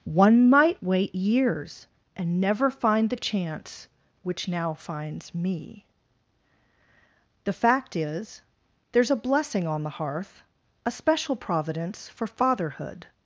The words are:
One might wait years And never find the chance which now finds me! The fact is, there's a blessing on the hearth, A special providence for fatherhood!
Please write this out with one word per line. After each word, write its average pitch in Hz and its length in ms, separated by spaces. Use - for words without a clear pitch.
One 214 460
might 294 320
wait 185 320
years 202 760
And 175 260
never 214 280
find 220 400
the 240 60
chance - 720
which 180 240
now 170 280
finds 156 580
me! 175 520
The 202 80
fact 254 420
is, 160 480
there's 247 180
a 277 60
blessing 254 500
on 156 180
the 151 140
hearth, 156 460
A 240 60
special 311 440
providence 165 800
for 226 140
fatherhood! 180 800